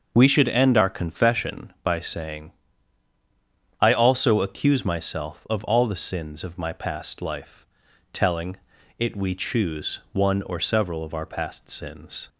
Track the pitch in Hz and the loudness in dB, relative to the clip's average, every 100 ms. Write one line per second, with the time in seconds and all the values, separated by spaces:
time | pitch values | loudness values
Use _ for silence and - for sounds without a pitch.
0 | _ 117 135 151 120 120 135 113 95 - | _ 6 6 6 2 2 4 4 2 0
1 | 85 - 117 117 - - - _ 87 85 | -6 2 2 2 -6 -10 -16 _ -2 -2
2 | - 85 78 76 78 _ _ _ _ _ | -2 -6 -6 -10 -14 _ _ _ _ _
3 | _ _ _ _ _ _ _ _ 110 120 | _ _ _ _ _ _ _ _ 2 6
4 | 120 127 123 107 98 - 143 135 98 85 | 4 4 2 2 0 0 0 2 0 -2
5 | - 82 76 - - 110 - 117 123 95 | -4 -4 -6 -10 -6 -4 2 2 2 -2
6 | - 90 78 76 90 87 82 82 92 78 | -2 -4 -6 -8 -10 -6 -6 -4 -6 -4
7 | - - 85 73 - - _ _ _ _ | -6 -6 -6 -6 -12 -20 _ _ _ _
8 | _ - 92 85 87 92 _ _ _ _ | _ 0 2 2 -4 -10 _ _ _ _
9 | 117 101 95 92 - 120 90 78 - - | -4 0 -2 -2 -2 0 0 -2 -6 -10
10 | _ 95 98 98 - 87 - 110 90 82 | _ 0 2 2 -2 -4 0 0 0 -4
11 | 80 80 80 - 78 - - - 73 78 | -4 -6 -6 -6 -6 -8 -10 -8 -8 -12
12 | 78 - - | -10 -10 -10